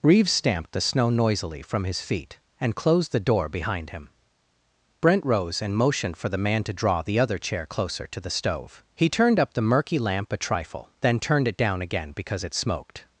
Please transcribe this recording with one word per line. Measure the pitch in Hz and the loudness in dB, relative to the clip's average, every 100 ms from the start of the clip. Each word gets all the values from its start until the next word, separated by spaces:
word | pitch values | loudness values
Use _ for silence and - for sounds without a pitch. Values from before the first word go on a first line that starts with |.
Reeves | 147 208 190 | 8 6 6
stamped | - 135 87 82 | 2 0 0 -4
the | 98 | -4
snow | - 135 120 | 0 2 2
noisily | 117 113 104 85 80 | 4 2 0 -4 -10
from | - 107 | -6 -4
his | 95 92 | -2 -4
feet | - 98 - - _ _ | -4 -6 -6 -20 _ _
and | 127 | -4
closed | - 160 175 165 | 0 2 2 2
the | 120 | 0
door | 101 107 76 | 2 2 0
behind | 82 80 92 80 | -4 -4 -6 -6
him. | 82 - _ _ _ _ _ _ _ _ _ | -12 -14 _ _ _ _ _ _ _ _ _
Brent | 160 196 | 2 4
rose | 135 107 87 87 | 2 2 2 -4
and | 104 104 | -2 2
motioned | 131 139 95 80 | 2 0 -4 -4
for | 110 | -4
the | 95 | -2
man | 101 107 | 0 0
to | 104 | -2
draw | 92 107 87 | 0 0 0
the | 80 104 | 0 0
other | 123 95 | 0 -2
chair | - 92 78 | -4 -6 -4
closer | - 92 - - | -4 -4 -6 -10
to | - | -10
the | 87 | -8
stove. | - - 78 62 - _ | -4 -4 -4 -8 -20 _
He | - 165 | -2 0
turned | - 240 208 | 4 4 4
up | 143 | 2
the | - | 0
murky | 110 127 - 156 | 2 2 2 -2
lamp | 107 95 104 | 0 -2 -4
a | 107 | -6
trifle, | - 90 80 65 - _ | -2 -4 -4 -12 -14 _
then | 123 117 | 0 0
turned | - 147 120 | 2 2 2
it | 95 | 0
down | 110 92 | 0 0
again | 90 92 76 | -4 -6 -6
because | 76 - 95 | -10 -6 -6
it | 90 | -4
smoked. | - 120 85 - - - _ | -4 -2 -4 -6 -20 -20 _